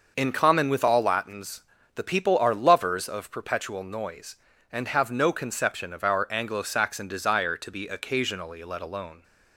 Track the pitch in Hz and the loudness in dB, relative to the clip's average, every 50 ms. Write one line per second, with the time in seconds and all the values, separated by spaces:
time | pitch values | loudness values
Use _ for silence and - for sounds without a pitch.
0 | _ _ _ - 135 131 123 - 151 156 165 160 147 135 139 127 - 120 117 120 | _ _ _ -2 -2 0 2 4 6 6 6 6 4 2 2 4 4 6 6 6
1 | 113 101 90 98 - 98 101 101 95 - - - _ _ _ _ _ _ _ - | 6 4 2 2 0 -4 -12 -12 -12 -12 -14 -16 _ _ _ _ _ _ _ -10
2 | - - 175 190 185 202 185 - 120 120 110 104 120 165 175 - - 90 90 92 | -6 -2 -2 0 4 4 4 6 4 4 2 4 6 6 6 6 6 -2 -2 -2
3 | - - - 104 98 - - 120 - - 127 110 - - 107 95 95 92 101 110 | -4 -6 -8 -8 -10 -10 -12 -12 -4 -4 -4 -4 -4 -6 -8 -8 -8 -8 -8 -6
4 | 107 90 82 - - - - _ _ _ _ _ _ _ - 117 127 - - 143 | -6 -8 -8 -12 -16 -18 -18 _ _ _ _ _ _ _ -8 -6 -6 0 2 2
5 | 135 113 123 123 143 170 160 - - 120 - - 127 107 - - 95 87 87 82 | 2 2 2 2 2 2 2 0 -6 -6 -4 -2 -2 -2 -2 -4 -10 -10 -10 -4
6 | - 101 98 95 101 - 107 113 117 110 110 104 95 - - 117 107 - - - | 0 0 0 0 0 -2 -4 -6 -4 -4 -4 -4 -4 -2 0 0 -2 -2 -2 -10
7 | 104 92 98 92 - 107 107 104 92 85 85 - - - 95 95 101 92 95 - | -8 -8 -8 -2 0 2 2 2 0 -2 -4 -6 -10 -12 -10 -10 -8 -8 -10 -10
8 | - - 135 131 123 107 104 92 87 82 85 82 82 87 90 87 87 82 92 101 | -6 -2 -2 -2 -2 -2 -4 -6 -8 -10 -12 -12 -10 -10 -8 -8 -8 -6 -8 -8
9 | 92 82 80 82 82 _ _ _ _ _ _ | -8 -10 -16 -20 _ _ _ _ _ _ _